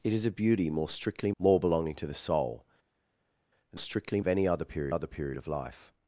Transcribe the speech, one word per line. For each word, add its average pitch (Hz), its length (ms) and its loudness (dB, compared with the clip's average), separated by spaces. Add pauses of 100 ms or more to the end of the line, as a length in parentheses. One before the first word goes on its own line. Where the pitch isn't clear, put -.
It 107 100 0
is 110 120 0
a 113 60 2
beauty 101 400 2
more 78 180 -2
strictly - 500 -2
more 92 200 8
belonging 82 360 0
to - 100 -8
the 73 80 -8
soul, 64 500 -2 (1080)
than 85 100 -10
strictly - 420 -2
of 101 80 0
any 95 200 4
other 82 180 0
period 71 300 -4
other 76 180 -2
period 69 300 -6
of 65 120 -10
life. 67 440 -8 (140)